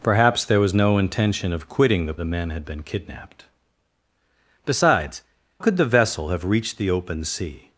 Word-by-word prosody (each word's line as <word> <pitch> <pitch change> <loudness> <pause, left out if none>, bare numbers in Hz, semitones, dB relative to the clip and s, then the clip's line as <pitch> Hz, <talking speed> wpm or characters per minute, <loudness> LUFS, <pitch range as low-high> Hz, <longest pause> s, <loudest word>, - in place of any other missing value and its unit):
Perhaps 115 +2 +4
there 105 -3 +3
was 100 -2 +2
no 100 0 +3
intention 100 -1 -1
of 80 -1 -8
quitting 110 - +2
the 80 - -7
the 85 +1 -8
men 85 0 -4
had 80 -1 -8
been 75 0 -11
kidnapped. 75 - -11 1.2
Besides, - - +2 0.4
could 225 -5 +1
the 170 - +4
vessel 115 - +2
have 90 -2 -4
reached 110 +4 -1
the 100 -3 -2
open 90 -3 -4
sea? 80 - -6
95 Hz, 170 wpm, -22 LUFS, 85-110 Hz, 1.2 s, Perhaps